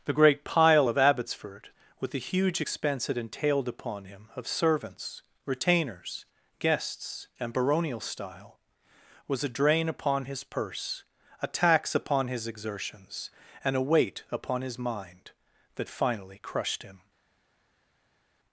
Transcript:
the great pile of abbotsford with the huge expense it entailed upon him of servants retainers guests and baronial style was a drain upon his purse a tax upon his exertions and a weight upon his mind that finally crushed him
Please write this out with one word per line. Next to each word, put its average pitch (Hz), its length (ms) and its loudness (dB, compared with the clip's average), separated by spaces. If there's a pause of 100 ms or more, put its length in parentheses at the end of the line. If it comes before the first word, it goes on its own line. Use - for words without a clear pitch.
the 143 80 -2
great 147 300 8
pile 156 460 6
of 117 100 2
abbotsford 123 720 2 (300)
with 127 120 -4
the 139 80 -4
huge 185 420 0
expense 143 500 -2
it 123 80 0
entailed 131 500 0
upon 107 380 -6
him 98 320 -16
of 123 100 -8
servants - 760 -2 (240)
retainers 139 800 0 (320)
guests - 720 -2 (120)
and 117 100 -4
baronial 131 500 0
style 98 580 -12 (680)
was 135 160 -2
a 139 60 -2
drain 156 400 2
upon 139 380 -2
his 135 180 -10
purse - 640 -6 (380)
a - 40 -2
tax - 480 2
upon 135 320 0
his 117 220 -4
exertions 104 840 -10 (320)
and 135 140 -2
a 131 60 0
weight 139 500 2
upon 127 300 -4
his 127 140 -6
mind 104 540 -8 (460)
that 120 120 -4
finally 101 500 -2
crushed - 440 -6
him 98 220 -18 (1500)